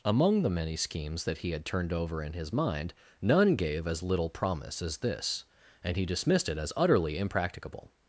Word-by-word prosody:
Among 170 - +5
the - - +2
many 80 -2 -2
schemes 80 0 -3
that 80 - -2
he 90 0 -3
had 80 0 -6
turned 90 -2 -2
over 85 -2 -2
in 75 0 -7
his 80 -3 -7
mind, 75 +4 -1 0.3
none 195 0 +6
gave 80 - -2
as 80 0 -2
little 90 -3 0
promise 90 -4 -3
as 80 -3 -4
this, - - -2 0.4
and 90 0 -1
he 95 0 -1
dismissed 155 - +2
it 80 - -1
as 75 -1 -4
utterly 75 0 +4
impracticable. 100 -1 -4
85 Hz, 195 wpm, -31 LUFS, 80-95 Hz, 0.4 s, none